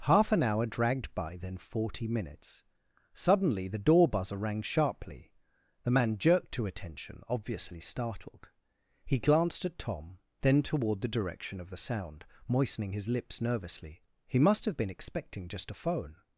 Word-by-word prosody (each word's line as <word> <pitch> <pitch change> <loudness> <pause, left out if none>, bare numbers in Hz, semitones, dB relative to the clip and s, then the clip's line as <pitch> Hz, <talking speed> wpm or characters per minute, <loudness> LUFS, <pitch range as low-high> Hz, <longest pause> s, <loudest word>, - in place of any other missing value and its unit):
Half 215 +2 +5
an 210 -6 +4
hour 110 -3 +1
dragged 120 +2 -2
by 85 -1 -7
then 95 +1 -10
forty 110 +2 -5
minutes. 110 -10 -7 0.5
Suddenly 175 - +4
the 100 +1 -7
door 170 +2 +7
buzzer 100 -4 +1
rang 105 +1 -4
sharply. 150 +6 -2 0.5
The 125 - -1
man 120 -4 +2
jerked 170 - +3
to 120 - -1
attention, 85 -6 -8
obviously 105 -7 -1
startled. 115 +4 -2 0.6
He 135 - 0
glanced 155 +6 +4
at 180 -2 -5
Tom, 90 -4 -6 0.2
then 135 +2 +4
toward 110 -10 -1
the 120 -1 -2
direction 95 -1 -5
of 90 0 -13
the 95 - -11
sound, 85 -4 0 0.2
moistening 120 -6 +1
his 105 +2 -3
lips 120 -1 -2
nervously. 90 -8 -3 0.2
"He 130 - -1
must 205 +9 +6
have 205 - -2
been 110 -4 -3
expecting 90 0 -1
just 90 -1 0
a 105 - -9
phone 100 - -5
110 Hz, 160 wpm, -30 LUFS, 95-135 Hz, 0.6 s, door